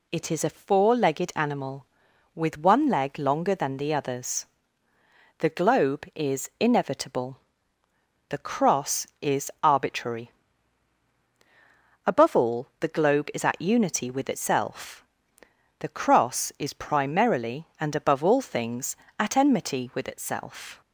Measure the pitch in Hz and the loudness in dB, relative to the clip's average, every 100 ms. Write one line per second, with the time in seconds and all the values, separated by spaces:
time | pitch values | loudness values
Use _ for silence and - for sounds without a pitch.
0 | _ 165 - 160 160 - - 196 208 247 | _ -8 -4 -4 -4 -6 0 4 4 4
1 | 185 156 175 - 147 143 135 139 - _ | 2 2 -4 -2 -4 -4 -8 -12 -18 _
2 | _ _ _ - 160 151 170 233 302 160 | _ _ _ -4 -4 2 4 4 4 2
3 | 135 - 139 151 175 190 139 135 147 151 | -2 -2 0 0 0 -2 -2 -4 -2 -2
4 | 131 123 127 - - _ _ _ _ _ | -4 -8 -6 -8 -8 _ _ _ _ _
5 | _ _ _ _ 160 - 185 254 139 143 | _ _ _ _ -2 2 2 4 2 0
6 | - - 147 135 - _ 226 226 - 135 | -10 -6 -4 -4 -8 _ 2 2 0 -6
7 | 135 127 127 135 _ _ _ _ _ _ | -6 -6 -8 -12 _ _ _ _ _ _
8 | _ _ _ - - - 269 143 147 - | _ _ _ -10 -8 0 2 2 0 -6
9 | - _ 147 139 - - 156 139 143 - | -8 _ -2 -2 -4 2 4 4 0 -6
10 | 123 117 120 _ _ _ _ _ _ _ | -6 -8 -12 _ _ _ _ _ _ _
11 | _ _ _ _ _ _ _ _ _ _ | _ _ _ _ _ _ _ _ _ _
12 | - 202 320 190 117 120 131 _ 156 - | -2 4 6 6 2 -2 -8 _ -4 2
13 | 151 147 147 - 147 - 170 240 185 - | 2 2 0 -2 -2 0 0 2 2 -2
14 | 123 131 - - - 151 104 - - - | -6 -6 -6 -6 0 0 -2 -8 -18 -18
15 | _ _ _ _ - _ _ _ 156 - | _ _ _ _ -20 _ _ _ -12 -6
16 | - 262 123 - - - 143 - - 147 | 4 4 4 -4 -8 -6 -8 -8 -2 -2
17 | 139 170 240 147 117 135 160 _ 156 147 | 0 0 2 0 -2 -8 -14 _ -4 0
18 | - 135 165 262 - 120 117 120 - - | 2 2 4 2 0 -6 -4 -6 -8 -10
19 | - - 214 269 285 220 - 131 123 - | -16 -4 0 4 4 4 0 -6 -6 -8
20 | - - - 123 - - - - _ | -8 -10 -8 -8 -8 -16 -18 -20 _